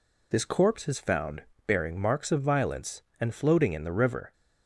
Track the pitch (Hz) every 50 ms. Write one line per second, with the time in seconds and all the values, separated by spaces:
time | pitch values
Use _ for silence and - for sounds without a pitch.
0 | _ _ _ _ _ _ - 113 - _ - - 180 214 226 - - 151 131 -
1 | - - 92 80 78 76 76 - - - _ _ _ - 104 90 78 80 85 95
2 | 98 107 131 151 - - 175 143 135 147 143 139 123 80 67 65 - - - -
3 | _ _ _ _ - 156 - - - 151 165 170 151 101 78 78 78 85 85 104
4 | 123 123 - 62 - - _ _ _ _ _ _ _